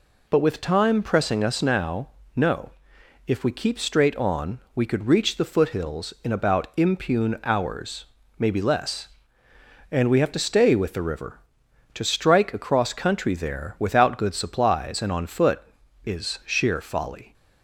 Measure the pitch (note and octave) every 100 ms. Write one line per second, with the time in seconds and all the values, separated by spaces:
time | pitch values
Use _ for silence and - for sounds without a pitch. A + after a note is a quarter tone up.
0 | _ _ _ D3+ D3 - - F#3+ A3 A3
1 | G3+ D#3+ D3+ G#2+ G#2+ - C#3 A#2 E2 F2
2 | C#3+ - - - D#3+ B2 - - _ -
3 | - _ - B2+ B2+ - A3 A#3 - D#3+
4 | C#3+ - A2+ D#2+ D#2+ B2+ _ - A#2 G#2+
5 | G#2+ F#3 - - D#3+ - D#3 F#2+ D#2+ D2+
6 | - - B2 G#2 G#2 F#2 - - E3+ F#3
7 | - A#2+ A2+ A2 - G#2+ F2 A1+ - -
8 | - _ _ _ A2 G2 G#2 D3 - -
9 | - - _ _ _ - - - - C#3+
10 | B2 C3 D3+ C3 - G3+ A#3+ A#2 F2+ G2
11 | E2 D2+ B1+ - _ _ _ _ _ -
12 | A2+ - D#3+ F3+ G#3 G#2 - C3+ A#2+ -
13 | F3+ G3 - F2 D#2+ C#2 D#2+ - G#2 B2
14 | B2+ A#2+ G#2 - G#2+ - A#2+ D#2+ D#2 -
15 | G#2 F2 - - B2+ D#2+ - _ _ _
16 | - F2 - - - - B2 D#2+ - E2
17 | C2+ C2 - _ _ _